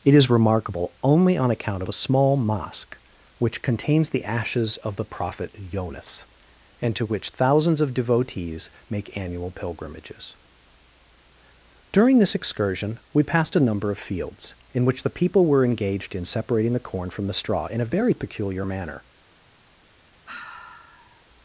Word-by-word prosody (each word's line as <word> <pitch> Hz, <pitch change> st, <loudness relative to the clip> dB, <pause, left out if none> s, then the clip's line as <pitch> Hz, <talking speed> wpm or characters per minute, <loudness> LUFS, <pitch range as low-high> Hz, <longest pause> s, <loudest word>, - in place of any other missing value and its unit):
It 140 Hz, 0 st, +7 dB
is 135 Hz, -4 st, +8 dB
remarkable 110 Hz, -6 st, +2 dB
only 180 Hz, +7 st, +5 dB
on 125 Hz, -2 st, +2 dB
account 105 Hz, -4 st, -4 dB
of 95 Hz, -, -7 dB
a 100 Hz, -, +3 dB
small 135 Hz, +1 st, +4 dB
mosque, 110 Hz, -5 st, -3 dB, 0.4 s
which 115 Hz, -1 st, -2 dB
contains 150 Hz, +6 st, +2 dB
the 130 Hz, -, -2 dB
ashes 110 Hz, 0 st, +1 dB
of 110 Hz, -2 st, -7 dB
the -, -, -5 dB
prophet 100 Hz, -5 st, -9 dB
Jonas, 90 Hz, -3 st, -3 dB, 0.6 s
and 115 Hz, -3 st, -1 dB
to 120 Hz, -, 0 dB
which 105 Hz, -3 st, -3 dB
thousands 155 Hz, +4 st, +3 dB
of 145 Hz, -4 st, +1 dB
devotees 120 Hz, -10 st, -1 dB, 0.2 s
make 105 Hz, -2 st, -7 dB
annual 90 Hz, -2 st, -7 dB
pilgrimages. 85 Hz, -3 st, -10 dB, 1.5 s
During 245 Hz, +6 st, +6 dB
this 200 Hz, -2 st, +5 dB
excursion 105 Hz, -, 0 dB
we 150 Hz, 0 st, +4 dB
passed 160 Hz, +2 st, +1 dB
a -, -, +5 dB
number 105 Hz, -5 st, +1 dB
of 100 Hz, -, -6 dB
fields, -, -, -7 dB, 0.2 s
in 125 Hz, 0 st, +1 dB
which 130 Hz, +1 st, +1 dB
the -, -, -1 dB
people 180 Hz, 0 st, +3 dB
were 140 Hz, -3 st, +5 dB
engaged 100 Hz, -5 st, -2 dB
in 90 Hz, -2 st, -6 dB
separating 115 Hz, +2 st, +1 dB
the -, -, +1 dB
corn 90 Hz, -6 st, -8 dB
from 100 Hz, +2 st, -6 dB
the 100 Hz, -, -4 dB
straw -, -, 0 dB
in 115 Hz, -, -5 dB
a 120 Hz, +4 st, -3 dB
very 220 Hz, +2 st, +3 dB
peculiar 95 Hz, -, -6 dB
manner. 95 Hz, -7 st, -8 dB
115 Hz, 150 wpm, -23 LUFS, 100-135 Hz, 1.5 s, is